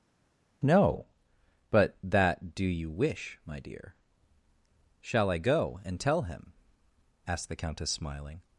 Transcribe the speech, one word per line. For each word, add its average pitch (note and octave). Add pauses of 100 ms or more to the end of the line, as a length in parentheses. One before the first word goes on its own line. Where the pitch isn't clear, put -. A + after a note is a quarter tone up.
(640)
No, C#3+ (640)
but G2+
that F#2
do F#2+
you E2
wish, G#2
my D2
dear? - (1040)
Shall G#2
I F2
go G2
and F#2
tell D3+
him?" E2+ (720)
asked F2
the -
countess, D#2
smiling. D2 (160)